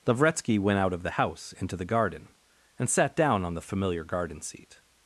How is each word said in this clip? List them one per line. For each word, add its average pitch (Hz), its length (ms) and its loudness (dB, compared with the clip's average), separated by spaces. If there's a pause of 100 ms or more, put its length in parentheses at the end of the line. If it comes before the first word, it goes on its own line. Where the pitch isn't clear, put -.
Lavretsky 127 500 2
went 101 220 4
out 95 140 2
of 85 100 -6
the 85 140 -4
house 92 360 -4
into - 240 -6
the 90 80 -6
garden, 92 440 -2 (500)
and 123 100 -2
sat 156 260 0
down 123 300 4
on 85 80 -4
the 82 80 -6
familiar 92 420 -2
garden 82 380 -4
seat. - 400 -16 (240)